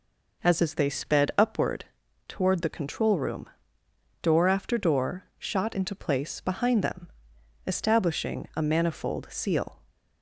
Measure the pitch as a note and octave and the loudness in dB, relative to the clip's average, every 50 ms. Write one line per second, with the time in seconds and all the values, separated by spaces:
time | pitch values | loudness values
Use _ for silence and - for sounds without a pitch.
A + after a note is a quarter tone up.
0 | _ _ _ _ _ _ _ _ - F3+ E3+ - E3+ D3+ - - C#3+ C#3+ - - | _ _ _ _ _ _ _ _ 2 2 4 4 0 0 2 0 0 0 -2 -6
1 | - - D3+ D3 C#3+ - - - A3 - - - C3+ - A1+ - - _ _ _ | -2 2 4 4 4 4 4 2 2 2 2 -2 0 0 -2 -6 -10 _ _ _
2 | _ _ _ _ _ - - - F#3 F#3 F#3+ E3+ D#3+ - - - E3 - - - | _ _ _ _ _ -18 -6 0 2 2 2 2 -2 -4 -4 -4 -8 -8 -2 0
3 | A3 A3 G#3 D#3 C3+ A#2 A2 - - - _ _ _ _ _ _ _ _ _ _ | 2 2 2 2 0 -2 -4 -6 -10 -14 _ _ _ _ _ _ _ _ _ _
4 | _ _ _ _ - E3 D#3 E3 F3 F#3 F#3+ G3 - - A#3+ A3+ - E3+ D3 C3+ | _ _ _ _ 2 4 4 4 4 4 2 0 0 -2 -4 0 2 2 2 2
5 | B2+ C3 F3 F#3+ - _ _ _ - - - G3 G3 A3+ - F#3+ F#3 - G3 _ | 0 0 -4 -8 -12 _ _ _ -10 -4 -2 -2 -2 0 -2 -2 -4 -4 -6 _
6 | - - C#3+ B2+ D3 - - - _ - F3+ - A#3+ B3 B3 G#3+ D#3 - - - | -2 0 0 0 0 -4 -10 -6 _ -4 -2 0 0 2 2 2 2 0 -6 -8
7 | E3 - - - - - - - _ _ _ _ - - F3+ - - - A3 A3+ | -14 -18 -20 -20 -20 -20 -20 -20 _ _ _ _ -6 -6 -4 -2 0 2 2 4
8 | F#3 E3+ D#3 - - C3 B2+ B2+ - - - - D#3 D3+ D#3 E3 E3+ E3+ D#3 - | 2 2 -2 -2 -4 -4 -6 -6 -8 -6 -4 -2 0 2 2 2 2 0 -2 -2
9 | - - D3+ C3+ C3+ - - - - G#3 F3 C3+ - - - - _ _ _ _ | -4 -4 -4 -4 -6 -8 -10 -6 -2 0 0 0 -2 -4 -10 -18 _ _ _ _
10 | _ _ _ _ | _ _ _ _